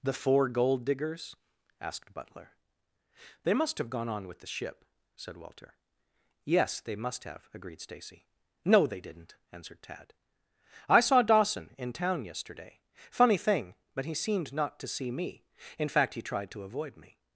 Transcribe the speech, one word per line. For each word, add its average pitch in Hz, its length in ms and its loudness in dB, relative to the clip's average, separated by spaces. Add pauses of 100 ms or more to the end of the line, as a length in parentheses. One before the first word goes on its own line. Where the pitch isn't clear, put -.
"The 131 100 0
four 135 360 4
gold 123 340 2
diggers?" 143 520 -4 (440)
asked - 320 -10
Butler. - 460 -14 (880)
"They 175 100 2
must 285 240 0
have 117 140 -4
gone 117 180 -4
on 104 180 -4
with 90 120 -12
the 90 80 -16
ship," - 360 -8 (320)
said - 220 -14
Walter. - 380 -18 (680)
"Yes, 156 380 2
they 110 140 -6
must 117 280 -6
have," - 300 -14
agreed 90 260 -12
Stacy. - 460 -14 (400)
"No, 185 220 6
they 101 120 -6
didn't," 82 360 -16 (160)
answered - 320 -16
Tad. - 320 -16 (760)
"I 196 120 8
saw 247 200 6
Dawson 208 560 4
in 123 160 -4
town 175 320 -2
yesterday. - 540 -12 (320)
Funny 233 260 6
thing, 135 380 0 (180)
but 127 120 -4
he 156 100 -6
seemed 190 360 -2
not 147 280 -2
to 165 80 -8
see 123 240 -4
me. 147 340 -6 (320)
In 151 100 0
fact 143 280 2
he 117 80 -6
tried 101 260 -4
to 101 140 -10
avoid 123 340 -8
me." - 220 -20 (160)